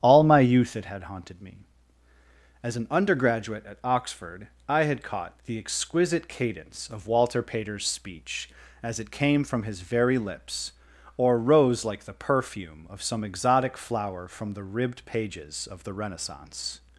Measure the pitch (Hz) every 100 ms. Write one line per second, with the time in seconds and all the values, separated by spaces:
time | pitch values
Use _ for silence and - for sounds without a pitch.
0 | 120 143 156 147 127 123 117 110 98 98
1 | 95 95 90 87 95 92 101 _ _ _
2 | _ _ _ _ _ _ 120 117 113 160
3 | 196 156 127 113 104 107 101 104 123 127
4 | - - 85 90 123 _ - 151 151 131
5 | - 101 85 _ - 113 - - - 170
6 | 175 165 - - 120 87 76 - - 107
7 | 98 117 120 123 117 117 107 101 - -
8 | 98 82 - - - - - - 117 110
9 | 104 - 143 147 139 123 107 95 90 120
10 | 123 127 104 82 - - - _ _ -
11 | - - 123 120 117 156 131 117 113 101
12 | - - - 135 - - 85 78 82 101
13 | - 113 104 92 123 131 127 - - 117
14 | 104 92 90 - 104 101 98 107 123 123
15 | - 117 107 85 73 - - 92 104 98
16 | 104 85 - 69 73 - - - _